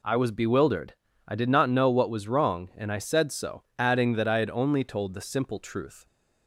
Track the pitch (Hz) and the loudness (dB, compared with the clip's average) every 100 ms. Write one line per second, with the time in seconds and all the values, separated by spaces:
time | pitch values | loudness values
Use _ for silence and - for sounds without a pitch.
0 | 104 120 123 104 113 127 147 92 67 _ | 0 0 0 0 2 4 4 2 -6 _
1 | _ _ - 107 120 139 135 127 131 123 | _ _ -10 -4 2 2 4 4 4 4
2 | 107 113 101 131 139 87 92 - 104 104 | 0 -2 -2 0 0 -2 -8 -10 -6 -6
3 | - 160 151 - 82 - _ - 123 123 | 0 0 0 -4 -8 -10 _ -2 2 4
4 | 120 110 110 113 107 101 139 143 127 104 | 2 2 2 2 0 -2 0 0 -2 -4
5 | 101 95 - 135 131 101 - 101 69 - | -4 -8 -6 -4 -4 -8 -8 -10 -10 -16
6 | _ _ _ _ | _ _ _ _